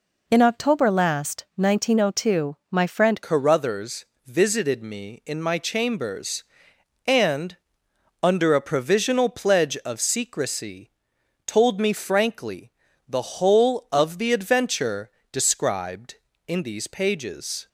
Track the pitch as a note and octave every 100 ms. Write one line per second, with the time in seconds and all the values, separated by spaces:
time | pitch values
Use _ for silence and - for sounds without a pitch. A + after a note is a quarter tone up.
0 | _ _ _ A#3 A#3+ A#3 C#4 D4 B3 F#3+
1 | F3 D3 D3 - _ - G3 G#3 - A3
2 | G3+ - A#3 F3+ D3 D3 _ F3+ F3+ -
3 | A3 G#3+ - D#3 C#3 D#3+ C#3 G2+ A2+ -
4 | - _ - B2+ G#3+ A3 D3 B2 A2 G#2
5 | G2 A#2 - D#3 E3 E3+ - A3 A#3+ G#3+
6 | A2+ F#2+ - - _ _ _ _ _ _
7 | - C4 F#3+ C#3 F3+ F3+ _ _ _ _
8 | _ _ F3 F#3 D#3+ C#3+ - C#3+ B2+ F#3+
9 | A#3 B3+ B3 - G3+ F#3+ D3+ C#3 B2 A#2
10 | - A#3 A#3 - B2+ - A2 F#2+ - _
11 | _ _ _ _ - G#3+ B3 G3 G#3+ G3+
12 | - G3 A3+ - A#2 F2+ G#2 _ _ _
13 | _ B2+ - - F#3 G#3+ B3 B3 _ C#3+
14 | D#3 F3 A#3 A#3 F#3+ B3 B3 - A#2+ G2+
15 | G#2+ _ _ C3+ - - C#3 F#2+ F2+ F#2
16 | A#2+ - _ _ - F3+ B2+ G#2+ - -
17 | F#3+ F#3+ A#2 C#2+ - - -